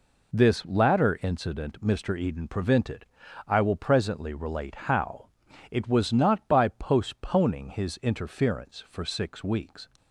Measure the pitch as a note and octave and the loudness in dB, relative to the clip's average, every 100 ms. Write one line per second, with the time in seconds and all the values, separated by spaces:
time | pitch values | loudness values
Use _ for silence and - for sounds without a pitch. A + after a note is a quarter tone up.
0 | _ _ _ A2 A#2+ G2+ - F#2 A#2+ F#3+ | _ _ _ 6 6 6 -2 2 4 4
1 | A#2+ E2+ F#2 F2+ F#2 D2+ D2 - G#2 G2+ | 2 0 -4 -4 -4 -6 -8 -4 -2 -2
2 | - F2+ F2+ E2 D#2+ G2+ F#2+ B2+ - D#2 | -2 -4 -4 -4 -6 -4 2 2 2 -10
3 | - _ - - - G#2 G#2 G2 - C3+ | -16 _ -20 -20 -2 0 0 -2 2 2
4 | G#2 F2 D#2 D2 D#2+ D#2 C#2 - - B2 | 2 -6 -8 -6 -6 -6 -8 -10 -2 -2
5 | C2+ - - _ _ - - B2 A2+ A#2+ | -2 -10 -20 _ _ -20 -6 -6 2 2
6 | G#2 A#2 E3+ A3 _ C#3+ A2+ _ - C3+ | 4 2 4 2 _ 2 2 _ 0 2
7 | - - - F#3 D#3+ C#2+ C2+ - F#2 - | 2 -10 -2 2 2 -2 -8 -6 -6 -2
8 | B2 G#2+ E2 - C3 C#2 B1+ - - - | -4 -2 -6 0 0 0 -8 -20 -16 -10
9 | E2+ - F2+ - F#2+ A2 - - - _ | -8 -6 -6 -6 -4 -4 -4 -18 -20 _
10 | _ | _